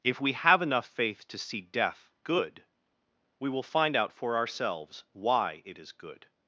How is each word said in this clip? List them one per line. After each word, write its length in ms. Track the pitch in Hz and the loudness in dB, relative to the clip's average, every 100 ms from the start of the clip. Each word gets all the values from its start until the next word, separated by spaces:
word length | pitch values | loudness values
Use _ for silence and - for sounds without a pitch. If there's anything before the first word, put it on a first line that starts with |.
If 160 | 123 123 | 0 0
we 120 | 139 | -2
have 300 | 123 165 175 | 2 6 6
enough 260 | 170 127 - | 6 0 0
faith 400 | - 113 104 - | -2 -2 -2 -14
to 100 | 104 | -12
see 240 | - 107 | -10 -10
death 480 | 90 117 98 - _ _ | -6 -2 -2 -2 _ _
good, 400 | - 170 - - _ _ _ _ _ _ _ _ | -2 -2 -2 -8 _ _ _ _ _ _ _ _
we 100 | 135 | -4
will 140 | 131 | -4
find 340 | - 160 156 131 | 0 2 2 2
out 160 | 107 | 0
for 240 | - 120 117 | -4 -2 0
ourselves 680 | 113 - 117 82 78 - - | -2 -2 -2 -2 -8 -18 -20
why 500 | 98 107 123 92 76 | -4 2 2 2 -4
it 140 | - - | -16 -16
is 140 | 78 | -18
good. 340 | - 82 69 - _ | -16 -16 -16 -20 _